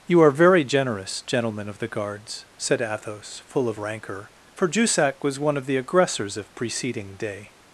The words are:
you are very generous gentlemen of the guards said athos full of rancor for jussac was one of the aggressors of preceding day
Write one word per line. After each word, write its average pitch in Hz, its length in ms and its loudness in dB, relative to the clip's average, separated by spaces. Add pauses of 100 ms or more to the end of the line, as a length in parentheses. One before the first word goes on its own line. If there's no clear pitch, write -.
you 175 140 6
are 151 100 10
very 170 320 6
generous 123 580 -2
gentlemen 107 480 -4
of 101 80 -14
the 117 100 -6
guards 104 580 -8 (120)
said 139 240 0
athos 107 680 -8
full 127 220 0
of 110 100 -6
rancor 107 540 -10 (220)
for 185 140 0
jussac 160 560 0
was 139 140 -2
one 143 200 0
of 131 80 -6
the 135 120 0
aggressors 127 600 0
of 98 180 -12
preceding 110 600 -6
day 101 380 -10 (200)